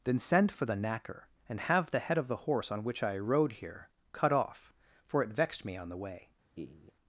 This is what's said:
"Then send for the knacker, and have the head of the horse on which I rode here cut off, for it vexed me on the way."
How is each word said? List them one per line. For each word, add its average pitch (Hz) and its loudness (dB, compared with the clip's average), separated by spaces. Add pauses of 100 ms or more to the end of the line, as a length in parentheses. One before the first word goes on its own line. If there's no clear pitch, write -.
"Then 127 2
send 190 4
for - -4
the 113 -2
knacker, 107 -4 (220)
and 110 -6
have 170 2
the 131 0
head 165 0
of 135 -2
the 123 -4
horse 127 0
on 104 -2
which 120 -2
I 98 0
rode 127 2
here - -12 (240)
cut 143 4
off, - 0 (320)
for 143 2
it 110 0
vexed 143 0
me 92 -6
on 87 -10
the 87 -8
way." 92 -10 (760)